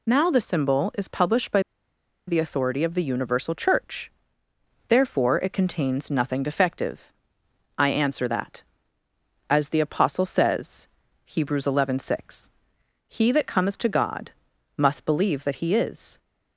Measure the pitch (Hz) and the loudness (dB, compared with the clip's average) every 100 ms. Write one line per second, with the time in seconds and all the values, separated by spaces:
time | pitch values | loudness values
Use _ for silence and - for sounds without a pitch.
0 | - 254 349 269 - 165 139 135 180 - | 2 2 4 2 2 0 2 2 0 -4
1 | 190 - 185 240 - 202 - _ _ _ | -8 0 2 2 2 0 0 _ _ _
2 | _ _ - 170 135 143 127 127 165 175 | _ _ -4 -2 0 -2 -2 0 -2 -2
3 | 151 127 127 127 - 165 - - - - | -2 -2 0 -2 -2 -2 2 0 -2 -14
4 | - _ _ _ _ _ _ _ _ 240 | -14 _ _ _ _ _ _ _ _ 2
5 | 269 - 123 147 190 - 185 - 135 131 | 4 0 2 2 0 0 -2 0 -2 -2
6 | - 139 123 135 135 - 180 - 92 64 | -2 -2 0 -2 -4 0 0 0 -6 -6
7 | - _ _ _ _ _ _ - 143 143 | -18 _ _ _ _ _ _ -2 0 2
8 | 143 - 123 110 - - _ _ _ _ | -2 -2 -2 -4 -6 -20 _ _ _ _
9 | _ _ _ _ _ 147 147 156 151 - | _ _ _ _ _ 0 2 -2 -2 0
10 | 135 - 185 - 117 98 - - - _ | 0 2 -2 2 2 0 -6 -14 -18 _
11 | _ _ _ - 143 143 139 139 135 135 | _ _ _ -4 -2 -2 0 0 0 -4
12 | - - - - - _ _ _ _ _ | -2 -6 -4 -16 -16 _ _ _ _ _
13 | _ - 226 269 - - 185 - 226 151 | _ 0 2 2 0 0 0 -2 0 0
14 | 120 - - _ _ _ _ - 143 - | 0 -4 -12 _ _ _ _ 0 0 2
15 | - 151 202 139 143 139 165 214 165 - | -2 0 0 0 -4 -4 -2 0 -2 -6
16 | - - _ _ _ | -18 -20 _ _ _